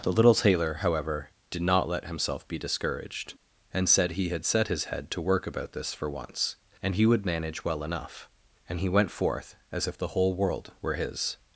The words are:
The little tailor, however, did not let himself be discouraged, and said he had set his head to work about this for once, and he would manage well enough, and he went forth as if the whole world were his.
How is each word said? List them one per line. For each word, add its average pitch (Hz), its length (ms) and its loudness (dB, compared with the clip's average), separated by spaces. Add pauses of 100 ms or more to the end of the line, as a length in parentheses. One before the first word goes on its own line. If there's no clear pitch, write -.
The 95 80 2
little 113 220 8
tailor, 85 420 4
however, 78 540 -2 (220)
did 87 100 -4
not 90 260 4
let 87 180 -4
himself 80 420 -4
be 82 100 -6
discouraged, - 800 -6 (360)
and 92 160 0
said 87 260 4
he 90 160 0
had 82 160 -4
set 110 220 2
his 82 180 -2
head 73 260 -6
to 90 100 -4
work 92 240 2
about 71 280 -6
this - 200 -6
for 78 160 -4
once, - 460 -6 (260)
and 95 140 -2
he 107 100 6
would 110 180 4
manage 82 400 -4
well 78 200 -2
enough, 82 440 -8 (400)
and 90 120 -4
he 92 100 0
went 98 220 4
forth - 440 -4 (160)
as - 160 -4
if 87 120 -8
the 87 100 -4
whole 92 240 2
world 87 480 -2
were 78 140 -2
his. - 420 -4 (180)